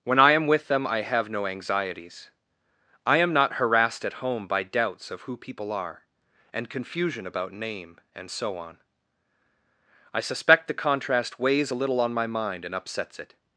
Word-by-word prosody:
When 130 +1 +1
I 135 +2 +11
am 155 0 +4
with 155 0 +3
them 135 -1 +1
I 115 -3 0
have 115 0 -1
no 105 -2 -4
anxieties. 95 -2 -5 0.7
I 145 - +6
am 175 0 +3
not 140 -1 +4
harassed 115 0 +3
at - - -3
home 120 -6 -5
by 95 0 0
doubts 95 - -2
of - - -9
who 125 - -9
people 105 -5 -10
are, 105 - -6 0.5
and 115 +1 -6
confusion 155 - -4
about 90 +1 -6
name, 100 -5 -9 0.2
and - - -12
so 90 - -5
on. 85 0 -13 1.4
I - - 0
suspect 160 0 +5
the - - -3
contrast 135 -5 0
weighs 135 +3 +2
a 130 - -3
little 130 0 -1
on 120 0 0
my 115 -1 0
mind 110 -6 -5
and 90 - -8
upsets 95 - -6
it. - - -13
115 Hz, 180 wpm, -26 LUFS, 100-135 Hz, 1.4 s, I